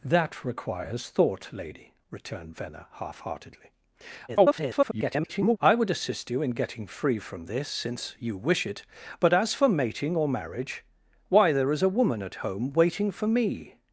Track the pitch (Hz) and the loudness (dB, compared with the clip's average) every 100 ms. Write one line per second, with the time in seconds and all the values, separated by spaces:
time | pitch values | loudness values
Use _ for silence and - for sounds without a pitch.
0 | 135 170 160 - 127 120 - 90 85 120 | 2 2 2 -6 -8 -6 -6 -6 -6 -8
1 | - - 151 95 - 104 82 - - _ | -4 2 2 2 -10 -10 -10 -12 -20 _
2 | _ 107 - 98 82 80 92 76 - - | _ -14 -10 -10 -10 -10 -12 -12 -18 -10
3 | 78 - - 76 - - - _ _ _ | -10 -8 -8 -8 -12 -20 -20 _ _ _
4 | - - - - 277 294 143 - 277 110 | -18 -18 -2 4 4 4 -2 0 0 2
5 | 131 147 165 - 202 226 151 233 208 175 | 0 0 -2 2 2 6 6 6 2 0
6 | - 120 - 123 143 120 117 - 101 - | -2 -6 -4 -2 -2 -2 -4 -4 -10 -2
7 | 147 110 - 90 82 117 147 - - 120 | 0 0 -4 -12 -6 -6 -4 -6 -6 -6
8 | - - 113 95 120 175 104 101 - - | -10 -8 -6 -4 0 0 -2 -8 -14 -20
9 | - - 180 175 220 - 277 165 120 - | -20 2 4 4 2 2 4 4 0 -2
10 | 147 170 151 120 82 98 - - _ _ | -2 0 0 -2 -4 -8 -8 -10 _ _
11 | _ _ _ 185 180 139 135 147 190 202 | _ _ _ 6 6 4 2 2 2 4
12 | 214 113 95 - 110 98 131 147 170 - | 2 2 -4 -6 -6 -2 0 4 2 2
13 | 208 - 214 233 220 98 - - _ | -4 0 0 2 0 -2 -10 -20 _